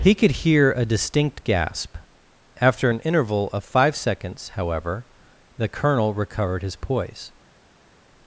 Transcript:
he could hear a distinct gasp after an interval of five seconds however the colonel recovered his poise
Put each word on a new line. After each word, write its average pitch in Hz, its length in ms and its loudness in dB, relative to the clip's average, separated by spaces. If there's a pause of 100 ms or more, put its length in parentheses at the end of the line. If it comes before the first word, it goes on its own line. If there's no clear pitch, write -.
he 208 120 6
could 190 160 4
hear 147 400 4
a 127 120 0
distinct 120 600 -2
gasp - 520 -2 (640)
after 127 280 2
an 113 180 0
interval 107 480 0
of 101 100 -4
five 139 320 2
seconds - 600 -6
however 87 480 -4 (520)
the 113 120 -2
colonel 120 440 0
recovered 98 500 -2
his 98 120 -6
poise - 560 -6 (960)